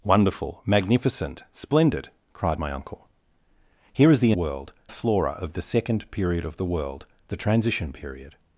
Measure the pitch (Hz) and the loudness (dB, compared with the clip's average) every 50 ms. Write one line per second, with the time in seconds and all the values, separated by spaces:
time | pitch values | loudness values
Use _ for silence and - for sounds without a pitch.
0 | - 104 95 107 101 95 - - - 73 - - _ 104 104 104 95 92 120 123 | 4 4 4 6 6 4 2 -2 -10 -10 -10 -10 _ 2 2 2 2 2 0 0
1 | - 139 - - - 71 - - - _ _ - - _ 139 156 165 151 95 71 | 0 -2 -2 -2 -6 -8 -10 -14 -20 _ _ -14 -6 _ 2 2 4 2 0 -2
2 | - - _ _ _ _ _ - - 85 78 76 78 73 69 69 69 - - _ | -8 -14 _ _ _ _ _ -4 -4 -4 -2 -2 -4 -6 -8 -10 -10 -12 -16 _
3 | _ _ _ _ _ _ _ _ _ _ _ _ _ _ _ _ _ _ _ - | _ _ _ _ _ _ _ _ _ _ _ _ _ _ _ _ _ _ _ 6
4 | 135 160 151 117 123 113 110 90 85 76 69 69 71 - _ _ _ - - - | 6 8 8 6 6 4 4 2 0 -2 -4 -8 -10 -14 _ _ _ -18 -14 -4
5 | - 117 107 95 80 69 71 - 90 78 78 - - - - 117 - - 113 104 | 0 2 2 2 2 0 -2 -6 -10 -8 -6 -6 -6 0 -2 -2 0 0 -4 -4
6 | - _ - 107 95 87 87 85 - 80 76 - 95 90 87 82 73 69 67 69 | -4 _ -4 -2 0 0 0 -2 -4 -6 -6 -6 -4 -4 -2 -4 -4 -6 -10 -12
7 | - _ _ _ _ _ 98 85 - 107 110 113 107 117 110 - 85 71 69 - | -18 _ _ _ _ _ -10 -4 0 0 2 2 2 0 -2 -2 -6 -8 -10 -12
8 | - 71 65 67 67 71 - _ _ _ _ | -12 -12 -12 -12 -16 -20 -20 _ _ _ _